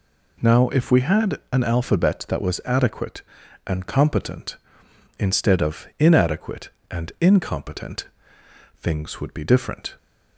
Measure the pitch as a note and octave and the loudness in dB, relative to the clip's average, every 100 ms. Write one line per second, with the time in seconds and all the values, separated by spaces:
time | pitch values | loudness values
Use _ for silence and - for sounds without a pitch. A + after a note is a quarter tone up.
0 | _ _ _ _ A#2 A#2+ B2+ C#3 - C3 | _ _ _ _ 4 4 4 0 2 2
1 | C3+ G#3 G#3+ D#3 _ C3 A2+ A#2+ - F#2+ | 4 0 0 -4 _ -2 0 -2 0 0
2 | E2 - - - F2+ - - B2+ A#2 - | 0 -2 -6 -2 -2 -4 -4 0 0 -2
3 | - - _ - - - - F#2 - C3+ | -10 -10 _ -20 -20 -18 -6 -6 -2 0
4 | D3 - - - - - _ _ _ _ | 2 0 -4 -12 -14 -18 _ _ _ _
5 | _ - G2 - - F#2 D#2 - - _ | _ -4 -2 0 2 2 0 -4 -18 _
6 | D#3 D#3 E2+ D#2+ - - - _ _ F2 | 4 4 2 -4 -8 -12 -14 _ _ -8
7 | E2 - F3 G3+ - D2+ - - - - | -8 0 4 4 2 -6 -6 -10 -10 -12
8 | - _ _ _ _ - _ _ - D2+ | -14 _ _ _ _ -20 _ _ -4 -2
9 | D#2 - D#2 - D#2 B2+ - - - - | -6 -10 -10 -8 2 2 2 -10 -14 -16
10 | _ _ _ | _ _ _